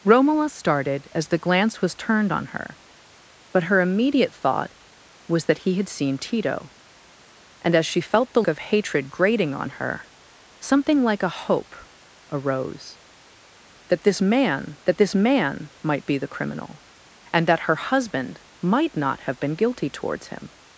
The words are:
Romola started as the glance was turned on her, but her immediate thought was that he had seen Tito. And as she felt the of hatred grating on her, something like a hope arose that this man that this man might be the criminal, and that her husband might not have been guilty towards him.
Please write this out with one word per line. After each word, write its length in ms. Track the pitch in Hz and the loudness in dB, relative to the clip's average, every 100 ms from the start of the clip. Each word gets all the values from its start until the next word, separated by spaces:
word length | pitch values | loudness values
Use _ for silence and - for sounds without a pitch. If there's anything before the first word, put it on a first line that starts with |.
Romola 460 | 196 240 277 302 302 | 8 6 6 2 0
started 580 | - 180 143 139 139 - | -2 0 0 0 -4 -4
as 160 | 165 151 | -6 -2
the 100 | 170 | -2
glance 440 | 175 180 220 - | 2 2 2 0
was 120 | 180 | -4
turned 380 | - - 220 202 | -2 -2 0 0
on 160 | 151 139 | -2 -4
her, 300 | - - - - - - - - - - | -10 -10 -16 -20 -20 -20 -20 -20 -20 -2
but 140 | 190 | -2
her 160 | 170 196 | 2 2
immediate 520 | 180 190 262 285 175 | 2 2 2 2 0
thought 380 | - 135 131 - - - - - - - | 0 -2 0 -4 -12 -20 -20 -20 -20 -2
was 180 | 165 | -2
that 140 | - - | 0 0
he 160 | 190 | 0
had 140 | 185 185 | -2 -4
seen 280 | - 139 135 | -4 -4 -4
Tito. 540 | - 226 147 - 147 - - - - - - - - - | -4 -2 -2 -6 -10 -20 -20 -20 -20 -20 -20 -20 -20 -4
And 140 | - | 2
as 100 | 170 | 2
she 160 | 160 175 | 2 -2
felt 320 | - 214 254 | 0 0 2
the 80 | 240 196 | 2 0
of 240 | 151 - | -2 -2
hatred 400 | 208 - 147 139 | -2 0 -4 -4
grating 440 | - 190 226 160 | 0 0 2 -2
on 160 | 135 - | -2 -8
her, 420 | - 127 - - - - - - - | -8 -8 -8 -12 -20 -20 -20 -20 -18
something 420 | - 285 285 294 | 2 2 4 2
like 220 | 240 208 | 2 0
a 260 | 175 - - | -2 -4 -2
hope 240 | 180 - - - - - - - | -2 -2 -20 -20 -20 -20 -20 -8
arose 680 | 143 139 135 - - - - - - - - - - - - - | -4 -2 -2 -4 -10 -16 -20 -20 -20 -20 -20 -20 -20 -20 -20 -2
that 140 | 180 | 2
this 200 | 202 185 | 2 2
man 560 | 190 247 240 139 - 147 | 2 4 2 0 -6 -4
that 140 | - 170 | -2 2
this 200 | 202 190 | 2 4
man 560 | 220 269 143 - 151 - | 4 4 2 -2 -12 -6
might 240 | 156 139 - | -2 -2 -2
be 120 | 139 | -4
the 100 | 139 | -4
criminal, 540 | - 143 147 - - - - - - - | -6 -6 -6 -12 -16 -20 -20 -20 -20 -2
and 140 | 170 165 | 0 2
that 240 | 165 - | 2 2
her 60 | 160 | -2
husband 680 | - 269 233 135 127 - - - | 0 -2 -2 -6 -6 -12 -20 -4
might 340 | 175 240 320 | 0 2 0
not 280 | - 139 - | -2 -2 -4
have 180 | - 127 | -6 -4
been 140 | 143 | -4
guilty 340 | 156 226 247 147 | 0 -2 -2 -8
towards 400 | - - 76 - | -6 -6 -6 -8
him. 220 | - - - - | -14 -14 -20 -20